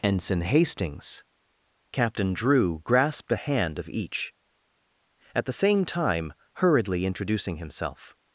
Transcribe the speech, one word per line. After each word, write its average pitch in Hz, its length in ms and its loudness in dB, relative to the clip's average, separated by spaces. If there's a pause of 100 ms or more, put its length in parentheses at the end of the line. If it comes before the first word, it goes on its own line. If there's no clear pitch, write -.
Ensign 98 380 0
Hastings," 90 800 0 (680)
Captain 110 420 0
Drew 101 500 2
grasped 131 480 0
a 117 40 4
hand 98 460 -2
of 85 120 -8
each, - 420 -6 (1000)
at - 120 -2
the 131 80 -4
same 202 320 2
time 85 480 -2 (220)
hurriedly 101 520 2
introducing 95 500 -2
himself. 78 600 -8 (180)